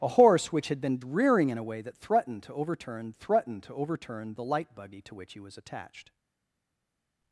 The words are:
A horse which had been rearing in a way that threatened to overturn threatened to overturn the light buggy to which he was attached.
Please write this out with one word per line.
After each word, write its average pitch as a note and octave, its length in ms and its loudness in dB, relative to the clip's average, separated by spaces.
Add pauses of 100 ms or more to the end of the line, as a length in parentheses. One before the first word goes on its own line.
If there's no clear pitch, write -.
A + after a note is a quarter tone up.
A C#3 80 -2
horse G#3+ 420 8
which D3+ 180 -2
had C#3 120 -2
been C3 200 0
rearing E3+ 480 2
in A#2 80 -6
a A2+ 60 -8
way A2 180 -8
that A#2 140 -12
threatened B2+ 480 0
to B2 100 -16
overturn B2+ 600 -6
threatened A#2 500 -2
to A#2+ 100 -16
overturn B2 600 -8
the A#2+ 100 -10
light D3 300 -4
buggy G2+ 280 -16
to - 120 -18
which F#2 200 -16
he G#2 60 -18
was G2 180 -18
attached. - 520 -16 (1200)